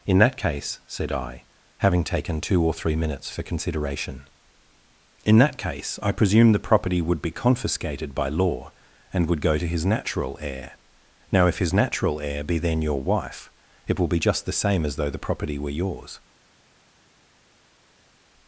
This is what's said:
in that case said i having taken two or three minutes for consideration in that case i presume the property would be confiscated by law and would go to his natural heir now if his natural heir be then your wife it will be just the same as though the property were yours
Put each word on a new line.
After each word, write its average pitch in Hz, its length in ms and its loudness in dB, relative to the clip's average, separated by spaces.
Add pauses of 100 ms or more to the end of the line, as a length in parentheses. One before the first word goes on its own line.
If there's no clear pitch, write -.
in 92 120 4
that 120 200 6
case 73 500 -4
said - 240 -4
i 65 340 -6 (320)
having 90 260 4
taken 78 380 -2
two 90 220 2
or 82 100 2
three 80 220 -2
minutes 78 340 -4
for - 140 -8
consideration 73 840 -6 (960)
in 110 140 6
that 139 220 4
case 73 420 -8
i 101 100 -2
presume 110 420 6
the 101 60 2
property 90 420 2
would 82 200 0
be 80 100 -4
confiscated 78 840 -2
by 67 140 -2
law 76 420 0 (420)
and 85 160 2
would 80 120 0
go 78 180 2
to 82 80 -2
his 82 180 -2
natural 90 560 -2
heir 67 380 -10 (520)
now 92 140 6
if 87 140 2
his 85 140 0
natural 95 460 0
heir 73 240 -6
be 82 140 -2
then 80 240 0
your 73 200 0
wife 90 500 -4 (340)
it 110 140 -2
will 87 80 2
be 78 120 0
just - 280 0
the 92 120 -2
same 98 260 2
as 71 100 -4
though 73 160 -2
the 73 80 -8
property 76 400 -4
were 71 180 -4
yours 76 420 -6 (2250)